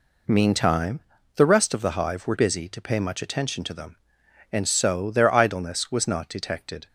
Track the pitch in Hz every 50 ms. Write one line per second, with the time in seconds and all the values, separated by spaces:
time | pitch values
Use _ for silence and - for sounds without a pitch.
0 | _ _ _ _ _ - 113 104 104 104 98 - - 90 82 82 82 92 120 160
1 | _ _ _ _ _ _ _ - 147 151 202 214 - - - 107 - 95 82 98
2 | 82 82 90 92 - - 110 - 117 95 - 90 82 92 - 113 _ - 120 107
3 | 98 92 92 - - - - 139 139 131 - - - - 87 82 78 80 82 _
4 | _ _ _ _ _ _ _ _ - _ - 107 98 - - - - 101 90 90
5 | 95 107 107 120 117 110 - 120 117 107 95 92 90 85 87 - - - 127 120
6 | - - 95 82 80 _ - 98 - - 92 82 _ - 85 78 - _